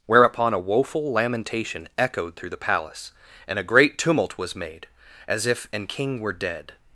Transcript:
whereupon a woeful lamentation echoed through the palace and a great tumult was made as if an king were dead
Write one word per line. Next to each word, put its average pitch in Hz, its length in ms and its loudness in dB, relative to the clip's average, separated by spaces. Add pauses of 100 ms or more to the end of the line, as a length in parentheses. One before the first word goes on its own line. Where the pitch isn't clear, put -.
whereupon 117 480 6
a 95 60 0
woeful 131 520 0
lamentation 113 760 -2 (100)
echoed 90 380 -2
through 90 140 -14
the 85 80 -10
palace - 560 -4 (340)
and 98 100 -4
a 101 60 -4
great 120 340 6
tumult 147 400 0
was 90 180 -8
made 82 320 -12 (400)
as 107 180 -2
if 120 260 -2
an 104 160 -8
king 135 320 -6
were 107 140 -4
dead 87 400 -8 (220)